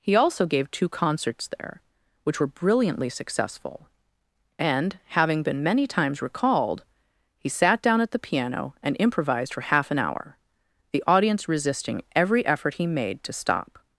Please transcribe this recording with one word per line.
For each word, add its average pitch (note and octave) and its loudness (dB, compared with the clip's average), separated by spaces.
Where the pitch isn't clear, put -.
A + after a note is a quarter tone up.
He G3+ 2
also A#3+ 4
gave C#3+ 0
two - -2
concerts - -2
there, - -12
which - -2
were D3 2
brilliantly F3+ 0
successful, - -6
and D3+ 0
having D#3 2
been C#3 -2
many A#3 2
times C#3+ -2
recalled C3 0
he C#3 -6
sat F#3+ 2
down A3+ 4
at A#3 -2
the E3 -4
piano B2+ -4
and C#3+ -2
improvised C#3+ 0
for C3+ -8
half D3 0
an D3 0
hour, A#2 -4
the C#3 0
audience G3+ 4
resisting C#3+ -2
every G3 2
effort D3 0
he E3+ -2
made C3 -2
to - -10
stop. - -4